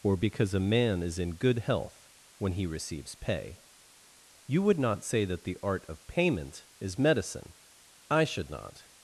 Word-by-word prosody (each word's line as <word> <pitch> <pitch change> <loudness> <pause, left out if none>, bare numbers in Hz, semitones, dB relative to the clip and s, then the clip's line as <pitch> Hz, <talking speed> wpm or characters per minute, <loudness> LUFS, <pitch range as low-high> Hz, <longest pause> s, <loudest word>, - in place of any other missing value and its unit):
Or 100 -2 +4
because 100 +1 +1
a 100 - +3
man 105 -2 +3
is 85 +1 -4
in 85 -2 -3
good 125 +7 +3
health 105 - -3 0.3
when 100 -2 -1
he 95 +1 -2
receives 80 -2 -7
pay - - -5 0.9
you 165 +6 +4
would 205 0 +5
not 115 -7 +1
say 110 -3 +1
that 90 -3 -4
the 90 -1 -5
art 95 -2 -2
of 80 0 -13
payment 170 - 0 0.2
is 95 -1 -6
medicine? 155 +4 +2 0.6
I 155 +2 +6
should - - -4
not. - - -13
100 Hz, 175 wpm, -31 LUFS, 90-125 Hz, 0.9 s, I